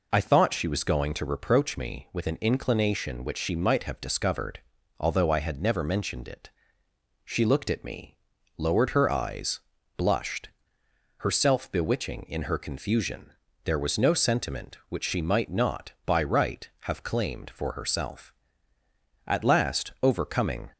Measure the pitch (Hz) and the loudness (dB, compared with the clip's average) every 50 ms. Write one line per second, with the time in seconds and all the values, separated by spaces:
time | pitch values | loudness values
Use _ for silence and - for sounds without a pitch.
0 | _ _ - 104 - - 143 156 185 - - - - 82 73 - - - 82 73 | _ _ 2 2 4 6 6 6 6 4 2 -2 -2 -2 -2 0 0 0 2 2
1 | 71 73 73 - 76 67 71 - - - 87 85 71 - - - 64 58 50 - | 2 0 -2 -4 -2 -4 -4 -6 2 4 4 4 4 0 -6 -6 -6 -6 -8 -10
2 | - _ - 90 - 82 82 - - 110 123 131 - - 120 107 107 104 104 - | -12 _ -6 -4 -2 -2 -4 0 0 0 0 2 2 0 2 2 2 2 0 -2
3 | - - 62 62 62 71 73 - - - 87 82 87 107 135 123 - - 65 - | -4 -6 -6 -6 -6 -6 -6 -6 -4 -4 -2 0 2 2 0 0 -2 -6 -8 -8
4 | - - - - - 95 85 - 53 50 - - _ _ _ _ _ _ _ _ | -6 -6 -4 -2 0 -2 -2 -2 -6 -8 -10 -14 _ _ _ _ _ _ _ _
5 | - 80 80 92 90 80 78 76 73 82 73 67 85 110 110 95 76 78 92 104 | -2 2 2 4 2 4 2 0 0 -2 -4 -2 -2 0 0 0 0 0 0 -2
6 | 98 - - 64 57 - 50 _ - - _ _ _ _ _ _ _ _ _ _ | -2 -4 -8 -8 -10 -10 -14 _ -18 -20 _ _ _ _ _ _ _ _ _ _
7 | _ _ _ _ _ - - - 113 107 131 143 - - 82 - - 58 53 - | _ _ _ _ _ -6 0 2 4 4 4 2 2 -2 -4 -4 -4 -10 -10 -10
8 | - - _ _ _ _ _ _ _ _ _ - 78 80 85 107 127 - - 143 | -12 -16 _ _ _ _ _ _ _ _ _ -2 0 2 4 4 2 4 2 2
9 | 143 - 71 65 57 52 50 50 50 - - - _ _ _ _ _ _ _ - | 2 2 0 0 -2 -4 -6 -6 -6 -6 -6 -6 _ _ _ _ _ _ _ 0
10 | 90 101 92 62 - - - - - - _ _ _ _ _ _ _ _ _ _ | 2 2 2 0 -2 -6 -8 -8 -10 -12 _ _ _ _ _ _ _ _ _ _
11 | _ _ _ _ - 104 - - - 143 135 123 - - - 90 80 82 123 135 | _ _ _ _ -2 -2 0 4 4 4 4 4 0 -2 -2 0 2 2 0 -2
12 | - - 64 - - - 78 82 73 - 82 76 - - 69 65 - 95 110 117 | -2 -8 -8 -10 -10 -6 -4 -4 -2 -2 -2 -2 -2 -6 -8 -6 -2 0 0 0
13 | 92 - - - - - - _ _ _ _ _ _ - 80 73 71 71 - - | 0 -2 -6 -10 -12 -20 -20 _ _ _ _ _ _ -2 0 0 0 -2 0 2
14 | 113 147 170 - - - 117 120 - - 135 120 98 - - - _ _ - 87 | 2 2 4 2 2 2 0 0 -2 -4 -6 -8 -8 -12 -18 -20 _ _ -6 -6
15 | - - - 90 80 85 98 117 - - 90 101 123 98 - - - - - _ | -4 -2 -2 -2 2 2 2 2 0 0 0 0 0 0 0 -4 -12 -16 -20 _
16 | _ - 87 82 78 73 98 143 113 67 - - - - _ _ - - 82 - | _ 2 2 2 2 2 2 2 2 0 -4 -8 -16 -20 _ _ -6 -6 -6 -4
17 | _ - - 120 104 76 62 53 50 - - - - 69 - - - - - - | _ -2 -2 0 0 -2 -4 -8 -12 -14 -8 -4 -4 -4 -4 -4 -6 -4 -4 -4
18 | 76 57 - - - - _ _ _ _ _ _ _ _ _ _ _ _ _ _ | -4 -6 -8 -14 -20 -20 _ _ _ _ _ _ _ _ _ _ _ _ _ _
19 | _ _ _ _ _ - 95 92 - 120 156 170 95 67 65 - - - - _ | _ _ _ _ _ -2 -2 2 4 4 6 6 4 0 -2 -4 -6 -8 -4 _
20 | - 135 127 - 76 - - 127 110 82 64 57 53 52 - | 2 2 4 2 -2 0 0 0 0 0 -2 -4 -8 -12 -14